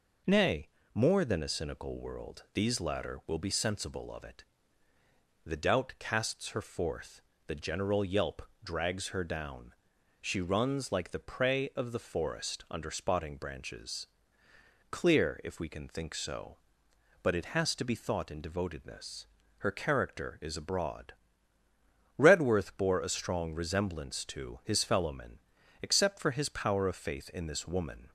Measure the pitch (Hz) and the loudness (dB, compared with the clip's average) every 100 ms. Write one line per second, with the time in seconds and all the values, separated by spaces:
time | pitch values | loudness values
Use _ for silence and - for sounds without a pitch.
0 | _ _ - 208 175 78 - _ _ 101 | _ _ 4 6 6 2 -6 _ _ 4
1 | 135 196 143 87 71 - 76 69 69 64 | 6 6 4 2 0 -4 -4 -6 -6 -6
2 | 62 62 55 - - - 110 123 82 67 | -8 -8 -10 -14 -6 0 0 0 -2 -2
3 | 60 67 - 80 98 - 113 107 - 65 | -6 -8 -4 -2 -2 0 0 -2 -6 -8
4 | 60 57 57 - - _ _ _ _ _ | -8 -10 -12 -18 -20 _ _ _ _ _
5 | _ _ _ _ - 76 87 123 - - | _ _ _ _ -6 0 4 4 2 -10
6 | - 110 110 - - 113 - - 85 65 | -2 0 0 -6 -6 -6 -6 -2 -2 -2
7 | - - _ _ - 78 - 85 98 104 | -10 -20 _ _ -10 -6 -4 -2 2 2
8 | 98 98 82 - - _ 110 80 85 95 | 2 2 2 -2 -18 _ -6 -2 0 -2
9 | 95 95 85 82 73 64 60 _ _ _ | -4 -4 -2 -4 -6 -10 -16 _ _ _
10 | _ _ - 98 87 98 131 139 131 95 | _ _ -4 -2 2 2 2 0 -2 -4
11 | 90 - - - 127 135 135 - 120 117 | -2 -8 -10 0 2 2 -2 -4 -4 -6
12 | - 87 76 58 - - - 85 78 - | -4 -2 -2 -4 -8 -8 -8 -8 -6 -4
13 | - 90 73 71 73 67 67 57 57 - | 0 0 0 -8 -8 -8 -10 -12 -10 -10
14 | - _ _ _ _ - - _ _ - | -10 _ _ _ _ -20 -20 _ _ 2
15 | 175 151 80 62 85 - 80 - 67 - | 6 6 6 0 -10 -6 -8 -6 -8 -6
16 | 80 - - 62 50 - _ _ _ _ | -6 -6 -6 -8 -10 -18 _ _ _ _
17 | _ _ 95 87 - 160 160 - 123 117 | _ _ 2 2 -2 -2 0 -2 -2 -2
18 | - 104 80 76 80 87 90 71 64 52 | -2 -2 -4 -8 -6 -2 -4 -6 -14 -14
19 | - - - _ _ _ 101 - - 139 | -14 -14 -16 _ _ _ -4 -2 0 2
20 | 90 - 67 - 76 80 76 92 78 55 | 2 -4 -8 -6 -8 -6 -2 -2 -2 -4
21 | 58 - _ _ _ _ _ _ _ _ | -14 -20 _ _ _ _ _ _ _ _
22 | _ - 147 190 135 107 - - 95 92 | _ 8 10 10 8 4 2 0 2 2
23 | 82 - - 90 82 80 85 95 104 78 | 0 -4 -2 -2 -2 -2 0 2 2 -2
24 | 67 - - - 64 60 - 104 - 104 | -8 -8 -8 -8 -10 -10 -2 0 2 2
25 | 80 67 58 57 _ _ - - - - | 2 -6 -14 -18 _ _ -20 -14 2 4
26 | 196 - 156 127 147 - 113 98 95 - | 4 2 -2 0 -4 -2 2 2 2 0
27 | - 71 - 90 80 73 - 90 78 57 | -6 -6 -6 -6 -4 -6 -2 -2 -2 -8
28 | 57 | -16